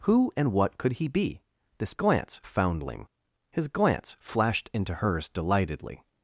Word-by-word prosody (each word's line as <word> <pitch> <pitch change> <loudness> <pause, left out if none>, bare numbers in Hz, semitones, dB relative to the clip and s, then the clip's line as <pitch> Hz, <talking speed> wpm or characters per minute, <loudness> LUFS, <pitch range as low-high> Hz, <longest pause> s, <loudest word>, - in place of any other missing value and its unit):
Who 245 +5 +5
and 145 -3 +2
what 100 0 +2
could 125 0 +1
he 155 +5 -3
be, - - -1 0.4
this - - -2
glance - - +1
foundling? 85 -7 -2 0.4
His 165 -2 -1
glance 205 +7 +1
flashed 110 -3 +1
into 95 -5 -2
hers 85 -5 0
delightedly. 90 -3 -2
105 Hz, 145 wpm, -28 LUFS, 90-145 Hz, 0.4 s, Who